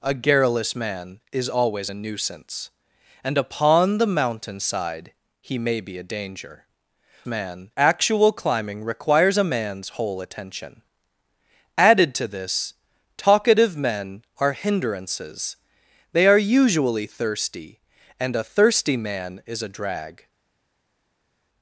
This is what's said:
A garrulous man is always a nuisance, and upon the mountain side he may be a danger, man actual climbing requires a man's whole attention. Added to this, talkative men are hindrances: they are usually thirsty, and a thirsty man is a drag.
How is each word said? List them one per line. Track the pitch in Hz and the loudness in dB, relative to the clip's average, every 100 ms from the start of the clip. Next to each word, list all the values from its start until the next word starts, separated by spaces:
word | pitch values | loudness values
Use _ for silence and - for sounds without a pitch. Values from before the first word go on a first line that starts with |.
A | 131 | -2
garrulous | 139 135 139 131 120 110 | 0 2 4 4 2 -4
man | 120 113 92 90 95 _ | -4 -4 -6 -10 -16 _
is | 131 123 | -6 -2
always | 123 123 104 101 | 0 0 -2 -8
a | |
nuisance, | 101 107 104 - 82 _ - - _ _ _ _ _ | -8 -8 -6 -8 -10 _ -14 -14 _ _ _ _ _
and | 131 143 | -2 -2
upon | 135 - 151 160 185 208 | -2 0 4 6 4 2
the | 220 | 0
mountain | 170 123 113 - 98 | 0 -2 -4 -10 -8
side | - 98 87 82 85 _ _ _ | -6 -4 -6 -8 -14 _ _ _
he | - 131 | -8 -4
may | 117 113 | -2 -2
be | 98 90 | -4 -12
a | |
danger, | 90 107 98 95 73 76 _ _ _ _ _ _ 123 | -8 -8 -8 -12 -16 -20 _ _ _ _ _ _ -6
man | 110 95 90 95 - | -6 -6 -10 -12 2
actual | 143 175 - 214 214 | 2 2 0 4 2
climbing | 208 160 117 104 104 | 2 -2 -2 -4 -8
requires | 110 - - 147 190 196 | -8 -6 2 4 4 2
a | |
man's | 190 123 107 98 98 | 0 -2 -4 -8 -10
whole | - 110 92 | -6 -4 -4
attention. | 92 - 95 - 69 - _ _ _ _ _ _ _ _ _ - | -10 -12 -12 -12 -14 -18 _ _ _ _ _ _ _ _ _ 4
Added | 190 226 160 | 6 6 4
to | - 117 | 0 -6
this, | 98 92 - - _ _ _ _ - | -6 -6 -6 -8 _ _ _ _ -2
talkative | 202 208 233 214 226 156 | 4 4 4 4 4 2
men | 135 104 98 98 _ _ | -4 -2 -8 -12 _ _
are | 143 | -2
hindrances: | 139 208 202 127 98 92 - 80 - - - _ _ _ _ _ | 0 -2 0 0 -4 -8 -10 -10 -10 -12 -12 _ _ _ _ _
they | 165 | 4
are | 190 208 | 6 6
usually | 202 262 254 160 131 113 | 6 6 6 4 2 0
thirsty, | 107 - 117 104 - 90 80 110 _ _ _ _ | -4 -4 -4 -4 -6 -8 -14 -20 _ _ _ _
and | 127 | -4
a | 117 | -2
thirsty | 110 - 220 - - 127 | -2 4 4 4 0 -2
man | 107 98 90 92 | -2 -6 -6 -10
is | - 113 | -10 -8
a | 107 | -8
drag. | 92 101 87 78 85 _ _ _ _ _ _ _ _ _ _ _ _ _ _ | -6 -6 -6 -8 -14 _ _ _ _ _ _ _ _ _ _ _ _ _ _